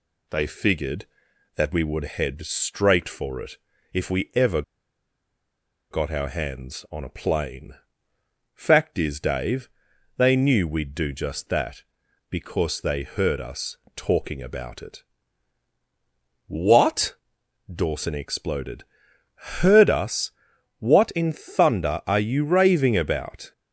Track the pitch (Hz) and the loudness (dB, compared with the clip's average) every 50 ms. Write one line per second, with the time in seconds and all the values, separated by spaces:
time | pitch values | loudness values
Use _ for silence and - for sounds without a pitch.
0 | _ _ _ _ _ _ - 78 76 73 - - - 107 95 76 73 65 73 98 | _ _ _ _ _ _ -4 -4 -4 -4 -6 -2 0 0 0 0 -2 -6 -6 -8
1 | - _ _ _ _ _ _ _ _ _ _ - 76 73 85 85 80 76 76 78 | -10 _ _ _ _ _ _ _ _ _ _ -2 -2 0 0 -2 -2 0 -2 -4
2 | 73 71 - - 80 69 67 76 80 - - - - - _ - 98 101 95 90 | -4 -6 -4 -4 -4 -4 -4 -8 -10 -10 -6 -6 -6 -6 _ 2 4 4 4 4
3 | - - - - 73 67 65 62 52 - - _ _ _ _ _ _ _ - 90 | 2 -4 -10 -8 -8 -6 -6 -8 -10 -12 -16 _ _ _ _ _ _ _ -4 -4
4 | 90 - 92 95 - _ _ 123 131 113 87 78 73 _ _ _ _ _ _ _ | -2 0 0 -2 -2 _ _ 0 2 2 2 -2 -4 _ _ _ _ _ _ _
5 | _ _ _ _ _ _ _ _ _ _ _ _ _ _ _ _ _ _ - 85 | _ _ _ _ _ _ _ _ _ _ _ _ _ _ _ _ _ _ -4 -4
6 | 76 69 76 73 71 69 69 82 78 71 65 65 65 64 - - - - - 78 | -4 -2 -2 -4 -4 -4 -4 -6 -6 -6 -6 -10 -12 -12 -14 -14 -14 -12 -10 -10
7 | 71 64 _ - - 95 80 78 73 64 64 67 73 - - - _ _ _ _ | -10 -10 _ -4 -2 0 0 0 -2 -6 -10 -14 -16 -18 -20 -20 _ _ _ _
8 | _ _ _ _ _ _ _ _ _ _ _ _ - - 160 156 156 _ _ 101 | _ _ _ _ _ _ _ _ _ _ _ _ 2 2 2 2 2 _ _ -2
9 | 82 76 71 69 - 76 69 65 65 87 120 135 - _ _ _ _ _ _ _ | -2 -2 -2 -2 -2 -2 -2 -2 -2 -4 -4 -4 -6 _ _ _ _ _ _ _
10 | _ _ _ - 127 131 131 131 131 143 131 107 87 78 76 80 76 69 69 80 | _ _ _ 2 2 4 4 4 2 2 2 2 2 0 -2 -4 -4 -4 -4 -4
11 | 80 71 69 - 78 71 69 - - _ 92 78 64 55 - - _ _ _ _ | -4 -4 -4 -4 -6 -6 -6 -8 -6 _ -2 -2 -2 -4 -10 -18 _ _ _ _
12 | _ _ _ _ _ _ - 85 - - - 101 85 80 - - - 82 73 71 | _ _ _ _ _ _ -8 -8 -8 -4 -2 -2 -2 -2 -4 -4 -4 -4 -4 -4
13 | 69 - - - 98 87 73 67 - 62 65 - - - - _ _ - _ - | -6 -8 -4 0 0 0 0 -2 -6 -12 -10 -10 -10 -12 -12 _ _ -20 _ -10
14 | - - 92 82 - - 76 67 64 62 64 65 62 60 55 - - 50 - - | -2 0 0 0 0 -4 -10 -10 -10 -10 -8 -10 -10 -10 -12 -14 -16 -16 -18 -20
15 | _ _ _ _ _ _ _ _ _ _ _ _ _ _ _ _ _ _ _ _ | _ _ _ _ _ _ _ _ _ _ _ _ _ _ _ _ _ _ _ _
16 | _ _ _ _ _ _ _ _ _ - - 80 87 101 113 123 190 311 - - | _ _ _ _ _ _ _ _ _ -10 -6 -2 4 6 8 8 8 4 2 -2
17 | - - - _ _ _ _ _ _ _ _ _ _ - 87 90 92 80 76 - | -6 -6 -8 _ _ _ _ _ _ _ _ _ _ -16 -4 -2 -2 -2 -2 -4
18 | - 85 76 73 69 - - - - 85 76 71 64 - 62 - - _ _ _ | -4 -4 -4 -4 -6 -6 -10 -6 -4 -4 -4 -4 -6 -8 -10 -12 -16 _ _ _
19 | _ _ _ _ _ _ _ _ - - - - - 185 202 214 208 - 76 71 | _ _ _ _ _ _ _ _ -16 -12 -2 2 6 8 10 10 8 8 6 2
20 | 95 117 - - - - _ _ _ _ _ _ _ _ _ _ 101 113 143 185 | 0 -4 -4 -6 -8 -8 _ _ _ _ _ _ _ _ _ _ 2 6 6 6
21 | 226 - - 165 165 165 156 - - - - - 175 151 120 95 78 76 78 85 | 6 4 0 -2 -2 -2 -2 -4 -12 -6 2 4 4 4 4 2 0 -2 -2 -2
22 | _ - 101 104 107 110 127 143 147 147 170 185 190 190 185 151 135 127 110 90 | _ 0 0 0 0 0 -2 -2 0 2 2 4 4 4 4 4 2 4 4 2
23 | 78 73 78 67 - - - - - - _ _ _ _ | 2 0 -2 -4 -4 -8 -14 -16 -20 -20 _ _ _ _